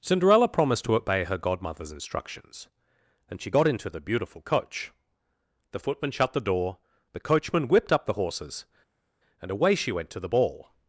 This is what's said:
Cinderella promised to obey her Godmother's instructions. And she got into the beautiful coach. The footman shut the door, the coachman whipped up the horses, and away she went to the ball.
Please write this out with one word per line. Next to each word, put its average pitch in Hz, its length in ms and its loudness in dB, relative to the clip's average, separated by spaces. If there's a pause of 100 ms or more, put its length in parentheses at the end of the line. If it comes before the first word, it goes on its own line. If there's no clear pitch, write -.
Cinderella 196 460 6
promised 143 380 0
to 117 100 4
obey 95 300 0
her 90 120 -2
Godmother's 87 540 -4
instructions. - 760 -12 (640)
And 98 100 -10
she 98 120 -8
got 151 180 4
into 107 220 -2
the 80 100 -10
beautiful 90 420 -4
coach. - 500 -4 (800)
The 101 80 -8
footman 139 320 -6
shut - 220 0
the - 60 0
door, 92 380 -2 (340)
the 85 80 -12
coachman 156 480 0
whipped 190 240 2
up - 140 2
the - 80 -2
horses, 82 520 -4 (760)
and 95 100 -10
away 160 240 2
she - 160 -4
went 85 200 -6
to 98 100 -10
the 87 80 -8
ball. 113 440 0 (180)